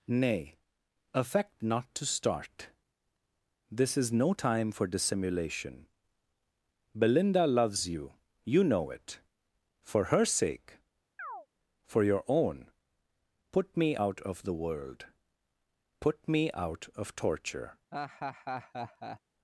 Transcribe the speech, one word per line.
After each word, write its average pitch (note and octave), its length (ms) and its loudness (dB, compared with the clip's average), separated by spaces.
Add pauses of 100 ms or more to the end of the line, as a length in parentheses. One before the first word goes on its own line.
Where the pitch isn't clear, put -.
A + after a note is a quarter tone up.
Nay, A#2+ 500 0 (560)
affect - 480 0
not A2+ 320 -2
to - 120 -8
start - 640 -4 (1040)
this B2+ 220 2
is B2 160 2
no B2+ 220 4
time A2+ 400 0
for G2+ 160 -2
dissimulation F2+ 1000 -4 (1080)
Belinda E3+ 500 4
loves A#2 420 2
you D2+ 260 -6 (300)
you D#3+ 200 4
know F#2 260 2
it: - 300 -14 (640)
for G2 240 0
her G3 180 4
sake, - 540 -2 (1040)
for G#2+ 220 2
your G2+ 240 4
own, G2+ 420 0 (800)
put - 240 0
me D#3 220 2
out G2+ 280 0
of F#2+ 200 -6
the F#2+ 120 -2
world D#2 520 -6 (920)
put - 280 -2
me D#3 260 2
out E2+ 420 -6
of - 180 -8
torture. - 640 -4 (1700)